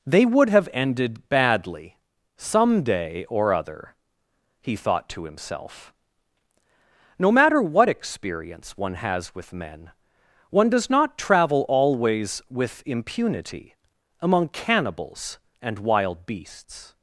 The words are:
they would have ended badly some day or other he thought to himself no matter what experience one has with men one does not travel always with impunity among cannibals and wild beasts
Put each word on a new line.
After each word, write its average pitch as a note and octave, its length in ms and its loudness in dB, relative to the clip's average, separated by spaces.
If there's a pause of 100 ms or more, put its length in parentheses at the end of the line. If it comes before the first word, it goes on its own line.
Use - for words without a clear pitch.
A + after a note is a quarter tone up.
they F#3 200 6
would B3+ 240 4
have G3+ 240 4
ended B2+ 560 -4
badly F#2+ 680 0 (380)
some A3+ 460 2
day F2+ 480 -2
or G#2 240 0
other D#2 420 -6 (640)
he - 160 -6
thought F#2+ 340 -4
to E2+ 160 -12
himself - 680 -14 (1300)
no F#3 120 4
matter D4 300 6
what F#3+ 280 4
experience E2+ 920 -8
one F#2+ 180 -4
has F2+ 400 -6
with F#2 180 -14
men E2 380 -12 (600)
one G#3 180 4
does A#3 200 0
not C#4+ 280 0
travel D#3+ 520 2
always A#2+ 800 0
with B2+ 360 -6
impunity A#2+ 880 -6 (460)
among F3 280 2
cannibals A2+ 920 -4 (220)
and A2 180 -6
wild G2 460 0
beasts - 760 -14